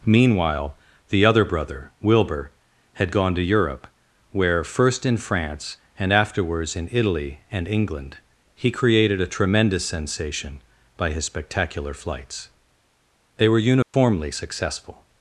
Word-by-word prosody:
Meanwhile, 85 Hz, -, +3 dB, 0.3 s
the 100 Hz, +1 st, +4 dB
other 110 Hz, -1 st, +6 dB
brother, 75 Hz, -6 st, -6 dB
Wilbur, 110 Hz, -1 st, +2 dB, 0.4 s
had 100 Hz, -3 st, -2 dB
gone 95 Hz, -3 st, +1 dB
to 90 Hz, -, -1 dB
Europe, 105 Hz, +4 st, 0 dB, 0.4 s
where, 85 Hz, -3 st, +1 dB
first 125 Hz, +5 st, +1 dB
in 120 Hz, -3 st, +2 dB
France, 80 Hz, -9 st, -5 dB, 0.2 s
and 95 Hz, 0 st, 0 dB
afterwards 95 Hz, -5 st, +1 dB
in 85 Hz, 0 st, -7 dB
Italy 80 Hz, -, -1 dB
and 95 Hz, -5 st, -5 dB
England, 80 Hz, -11 st, -3 dB, 0.4 s
he 125 Hz, -1 st, 0 dB
created 110 Hz, -5 st, +3 dB
a 90 Hz, -, 0 dB
tremendous 100 Hz, -1 st, +2 dB
sensation 75 Hz, -3 st, -6 dB, 0.4 s
by 85 Hz, -3 st, -1 dB
his 80 Hz, 0 st, -4 dB
spectacular 70 Hz, 0 st, -5 dB
flights. -, -, -10 dB, 0.9 s
They 110 Hz, -, +5 dB
were 110 Hz, 0 st, +3 dB
uniformly 125 Hz, -, +3 dB
successful. 70 Hz, -, -7 dB
95 Hz, 125 wpm, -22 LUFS, 80-110 Hz, 0.9 s, other